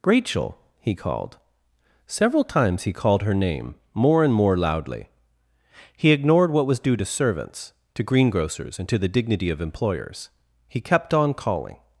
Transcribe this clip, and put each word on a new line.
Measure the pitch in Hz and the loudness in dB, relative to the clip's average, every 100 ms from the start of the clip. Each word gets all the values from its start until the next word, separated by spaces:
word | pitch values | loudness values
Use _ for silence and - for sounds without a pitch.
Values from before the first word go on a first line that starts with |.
"Rachel!" | 185 247 247 - 55 - _ _ | 4 2 2 -4 -4 -10 _ _
he | - | -4
called. | 92 92 58 50 - _ _ _ _ _ _ _ | -2 -4 -4 -8 -14 _ _ _ _ _ _ _
Several | - 220 302 | 0 2 2
times | - 156 110 90 | 0 2 2 0
he | - | -4
called | 90 110 101 | -2 2 2
her | 104 | 2
name, | 98 92 69 60 - _ | 0 0 -2 -8 -14 _
more | - 135 160 | 0 2 4
and | 151 | 4
more | 110 101 92 | 4 4 2
loudly. | 82 80 69 57 50 _ _ _ _ _ _ - - | 0 -2 -6 -12 -14 _ _ _ _ _ _ -20 -20
He | _ 156 | _ 4
ignored | 151 143 165 175 | 4 4 4 4
what | 151 | 2
was | 139 123 | 0 0
due | 135 117 | 0 0
to | |
servants, | 95 - 131 80 50 - - _ _ | -2 -2 -2 -2 -8 -14 -18 _ _
to | - | -8
greengrocers, | 107 131 131 98 78 - 60 - | 0 4 4 2 -2 -6 -10 -10
and | 92 | -4
to | 113 | -2
the | 92 | 0
dignity | 120 113 98 90 | 0 0 -2 -2
of | 78 | -4
employers. | 82 - 113 82 50 - - _ _ _ _ | -6 -4 -4 -4 -8 -14 -20 _ _ _ _
He | 120 | -10
kept | - 170 - | 0 -2 2
on | 156 147 | 0 0
calling. | 139 - 87 52 - _ _ | -2 -4 -4 -6 -14 _ _